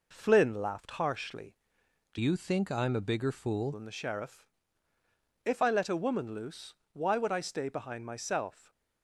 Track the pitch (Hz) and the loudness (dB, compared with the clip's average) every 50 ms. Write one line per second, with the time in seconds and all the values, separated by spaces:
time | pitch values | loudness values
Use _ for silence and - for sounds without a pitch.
0 | _ _ - - - 214 220 214 160 120 107 104 101 104 101 98 - - - - | _ _ -20 -4 4 8 8 8 8 6 2 -2 -2 -2 -4 -4 -10 -12 -2 0
1 | 170 151 127 - - - - 107 110 107 _ _ _ _ _ _ _ _ _ _ | 0 0 0 -2 -6 -10 -10 -12 -12 -14 _ _ _ _ _ _ _ _ _ _
2 | _ _ _ 107 110 139 180 180 - - 185 190 196 - 143 117 123 127 123 110 | _ _ _ 0 2 2 2 0 0 0 2 2 2 0 0 0 2 2 2 0
3 | 98 110 117 113 123 135 - - - 120 110 104 113 139 117 107 110 110 107 - | 0 0 -2 0 0 -2 -4 -2 -2 -2 0 0 -2 -2 -4 -8 -10 -12 -10 -8
4 | - 131 107 104 113 - - - - _ _ _ _ _ _ _ _ _ _ _ | -6 -4 -4 -4 -6 -8 -12 -20 -20 _ _ _ _ _ _ _ _ _ _ _
5 | _ _ _ _ _ _ _ _ _ 220 240 - 254 240 226 208 185 - 185 165 | _ _ _ _ _ _ _ _ _ -2 2 4 4 4 4 4 2 2 0 0
6 | 180 262 269 202 127 113 110 107 110 139 - - - - - _ _ _ _ 139 | 0 0 0 0 -2 -4 -6 -6 -6 -8 -10 -14 -18 -18 -20 _ _ _ _ -2
7 | 156 185 208 233 226 208 190 180 170 - - 165 135 135 - 143 - 127 120 117 | 0 0 2 2 0 0 -2 -2 -4 -4 -6 -4 -4 -4 -4 -6 -6 -6 -8 -8
8 | 117 117 117 117 - - 196 156 110 92 - - - - _ _ _ _ _ _ | -8 -8 -10 -8 -4 -2 -2 -2 -2 -4 -8 -14 -20 -20 _ _ _ _ _ _